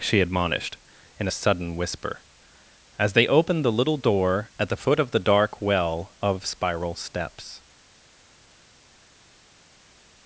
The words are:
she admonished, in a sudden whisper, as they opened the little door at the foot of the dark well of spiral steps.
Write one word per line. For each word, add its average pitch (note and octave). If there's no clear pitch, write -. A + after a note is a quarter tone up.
she -
admonished, F2
in G2+
a F#2+
sudden F2
whisper, -
as G#2
they A#2
opened E3
the A#2+
little C3
door G2+
at G#2
the F#2+
foot D3
of C3
the A2
dark G2+
well F2
of F#2+
spiral E2+
steps. -